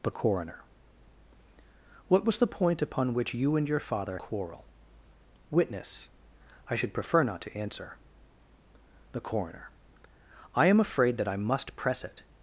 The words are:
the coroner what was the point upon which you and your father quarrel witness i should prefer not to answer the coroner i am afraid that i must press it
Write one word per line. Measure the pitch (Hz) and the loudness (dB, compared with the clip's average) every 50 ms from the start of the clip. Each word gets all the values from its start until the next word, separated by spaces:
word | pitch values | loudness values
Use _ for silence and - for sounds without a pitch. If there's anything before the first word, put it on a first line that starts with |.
| - | -2
the | 113 | -4
coroner | - - - 113 98 92 82 80 - - - - - - - - - - - - - - - - - - - - - - - - - - - - - - - | -4 0 0 0 2 0 -2 -6 -12 -16 -20 -20 -20 -20 -20 -20 -20 -20 -20 -20 -20 -20 -20 -20 -20 -20 -20 -20 -20 -20 -20 -20 -20 -20 -20 -20 -20 -20 0
what | - 180 196 202 | 2 2 4 4
was | 226 208 - | 2 2 2
the | 247 | 2
point | - - - 196 170 175 165 | 0 2 0 2 2 2 0
upon | 151 - - 139 127 127 120 | -2 -2 0 0 0 2 0
which | 123 117 - - | 0 -2 -2 -2
you | 120 131 143 156 | 0 0 2 2
and | 156 151 147 | 2 0 0
your | 151 143 | -2 -4
father | - - 117 104 98 98 92 | -2 -2 -4 -2 -2 -4 -6
quarrel | 92 - - 113 104 92 85 73 - - - - - - - - - - - - - - - - - - - | -8 -8 -6 -6 -4 -4 -6 -8 -14 -18 -20 -20 -20 -20 -20 -20 -20 -20 -20 -20 -20 -20 -20 -20 -20 -12 0
witness | 147 165 170 - 104 95 - - - - - - - - - - - - - - - - - - | 0 0 0 0 -4 -10 -10 -10 -12 -12 -14 -16 -20 -20 -20 -20 -20 -20 -20 -20 -20 -20 -6 -4
i | 120 | -2
should | 110 - 104 - | -2 -2 -2 -2
prefer | - 101 - - 165 | -6 -2 2 2 4
not | 147 117 95 85 | 4 2 -2 -6
to | - - - | -10 -10 -8
answer | 104 104 101 - - 92 - - - - - - - - - _ - - _ - _ _ - - - - - - - - - | -6 -6 -6 -6 -10 -12 -14 -16 -20 -20 -20 -20 -20 -20 -20 _ -20 -20 _ -20 _ _ -20 -20 -20 -20 -20 -20 -20 -20 -10
the | - 120 | -10 -10
coroner | - - 110 107 90 82 - - - - - - - - - - - - - - - - - - - - - | -6 -2 -2 -2 -2 -2 -8 -14 -18 -20 -20 -20 -20 -20 -20 -20 -20 -20 -20 -20 -20 -20 -20 -20 -20 -4 2
i | 123 143 | 4 6
am | 180 202 214 | 8 8 6
afraid | 208 - - - 123 123 120 120 | 4 4 4 4 4 4 4 0
that | 101 98 | -2 -2
i | 98 | -2
must | 98 101 110 131 135 - - - | -2 0 0 0 0 -2 -8 -10
press | - - 131 127 - - | -4 -2 -2 -2 -2 -4
it | 104 - - - _ - - | -8 -12 -16 -20 _ -20 -20